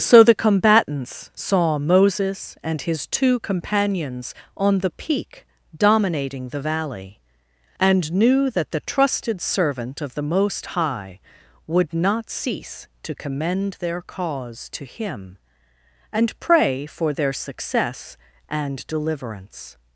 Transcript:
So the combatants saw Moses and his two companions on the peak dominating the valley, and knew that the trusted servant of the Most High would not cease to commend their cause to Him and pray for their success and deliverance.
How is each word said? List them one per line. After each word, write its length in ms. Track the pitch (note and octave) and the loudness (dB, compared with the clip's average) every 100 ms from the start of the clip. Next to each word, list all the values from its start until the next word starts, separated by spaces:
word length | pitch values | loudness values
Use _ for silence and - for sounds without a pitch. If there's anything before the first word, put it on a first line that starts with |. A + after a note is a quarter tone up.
So 220 | - A#3 | 10 10
the 100 | A3+ | 10
combatants 960 | A3+ A3 G3 G#3+ G#3+ - D3 B2 - - | 6 2 4 6 4 4 -4 -6 -10 -16
saw 420 | - - F#3 E3+ D3 | -12 0 2 2 0
Moses 800 | D3 F#3 G3+ - G3 G3 - - | 4 4 4 2 -6 -6 -14 -10
and 180 | D#3 D#3+ | -6 -4
his 240 | - D#3+ | -4 -4
two 340 | - - C4 B3+ | -4 0 0 0
companions 920 | - F#3+ - G#3 G3+ F#3+ C#3+ B2 B2 - - - | -2 -4 0 -2 0 -2 -4 -6 -10 -14 -20 0
on 220 | G3 G3 | 2 2
the 100 | F3+ | 0
peak 560 | - - C#4 - - _ _ _ D#3 | -4 -4 -4 -4 -16 _ _ _ 2
dominating 720 | G#3 A3 G3 D#3 C#3 C3+ B2+ | 4 4 2 -2 -4 -6 -6
the 100 | C#3+ | -4
valley, 640 | C#3+ D#3 D#3 G#2 F#2+ - _ _ _ _ _ _ | -2 -4 -4 -8 -10 -16 _ _ _ _ _ _
and 320 | F#3+ F#3+ D3+ | 4 4 2
knew 380 | F3+ A#3 C4 C4+ | 2 4 4 2
that 220 | - D3+ | -2 -2
the 80 | D3+ | -4
trusted 600 | - - C4+ - - G3 | -4 0 2 0 -4 -4
servant 600 | - - D#3+ C3 A#2+ C#3 | -2 0 0 0 -6 -6
of 140 | C#3+ | -6
the 80 | - | -4
Most 420 | D3 F3+ G3+ - | 0 0 0 -2
High 540 | - F#3 D#3 A#2 F#2+ F#2 _ - _ _ - | -6 -2 -2 -2 -8 -14 _ -20 _ _ 0
would 260 | E3+ F3 | 0 2
not 380 | E3 F#3 A3+ - | 0 0 0 -4
cease 560 | - C4 D#3+ - - - _ | -6 -6 -6 -10 -16 -18 _
to 100 | - | -10
commend 640 | D3 C#3+ C3+ D#3+ F#3 G3+ - | -8 -6 -4 -2 0 -2 -4
their 220 | E3+ F3 | -6 -6
cause 680 | - - F3 C#3+ A#2+ A#2 - | -8 -6 -4 -4 -8 -12 -12
to 160 | - | -12
Him 520 | C#3 - G#3+ B2 F#2+ F#2 _ _ _ _ _ _ _ | -12 -8 -8 -8 -12 -16 _ _ _ _ _ _ _
and 260 | A3 A3+ - | 0 0 -2
pray 480 | - E4 F3+ C3 D3 | 2 4 4 0 -8
for 260 | - D#3 | -2 -2
their 180 | D3 C#3+ | 0 -2
success 880 | C#3 - - - A#3+ C3+ C3 - - _ _ _ | -2 -8 -8 -4 -2 -2 -6 -16 -18 _ _ _
and 360 | D3+ C#3+ C3+ - | -6 -4 -6 -6
deliverance. 880 | D#3 D3+ D3 B2 G2+ G2 - - - _ | -4 -2 -4 -6 -10 -12 -18 -18 -20 _